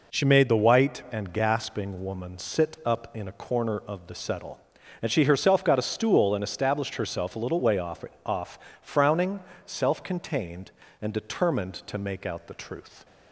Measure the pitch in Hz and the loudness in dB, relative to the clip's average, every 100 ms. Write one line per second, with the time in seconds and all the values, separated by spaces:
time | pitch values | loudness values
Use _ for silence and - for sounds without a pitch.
0 | _ - 139 139 127 110 110 127 135 - | _ 0 6 6 6 6 6 6 4 -2
1 | - 110 95 98 110 113 - - 98 92 | -8 -8 -6 -2 0 0 -2 -6 -6 -6
2 | 95 92 90 90 - - 156 - 120 117 | -6 -8 -10 -12 -6 0 -2 -2 -2 -2
3 | - 113 98 - - 123 113 101 - 98 | -4 -10 -10 -12 -4 -2 0 -4 -6 -12
4 | 87 - - 92 85 - _ _ - - | -12 -10 -6 -6 -6 -16 _ _ -20 -6
5 | 117 - 139 139 196 190 - 131 - - | 0 2 4 4 4 4 4 2 0 -2
6 | 226 160 101 101 101 - 135 147 143 - | 2 4 4 0 -4 -2 -2 -2 -4 -4
7 | 107 - 92 110 117 170 120 101 87 82 | -4 -4 -4 -4 -4 2 2 2 -2 -8
8 | 120 - - 95 87 - - - - 147 | -12 -10 -4 -4 -4 -12 -20 -20 -2 4
9 | 143 160 185 202 - - - - 131 - | 4 4 -2 -4 -12 -20 -14 0 0 0
10 | - 180 - 143 87 87 95 _ - _ | -4 -6 -2 -4 -4 -10 -14 _ -20 _
11 | 107 104 - - 175 131 92 90 - 101 | -4 -4 -6 -2 0 0 -4 -10 -8 -6
12 | 101 95 95 85 - - - 82 - - | -6 -6 -6 -8 -10 -14 -12 -12 -14 -20
13 | - _ _ | -20 _ _